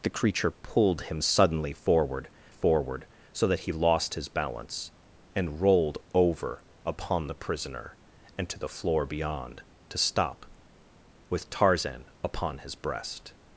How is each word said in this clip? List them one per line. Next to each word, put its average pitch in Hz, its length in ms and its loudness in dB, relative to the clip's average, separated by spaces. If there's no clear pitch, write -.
The 101 60 0
creature 92 420 2
pulled 95 520 2
him 80 180 -6
suddenly 80 520 2
forward 69 560 2
forward 67 580 0
so - 160 0
that 90 120 2
he - 120 -4
lost 82 420 2
his 76 140 -8
balance 64 640 -6
and 82 260 -2
rolled 87 380 4
over 85 480 2
upon 82 420 -2
the 71 80 -8
prisoner 67 640 -8
and 92 100 -4
to - 100 -10
the 67 100 -6
floor 80 380 0
beyond 76 560 -6
to - 80 -8
stop - 480 -2
with - 200 -4
Tarzan 82 560 2
upon 76 340 -4
his 67 160 -12
breast. - 600 -8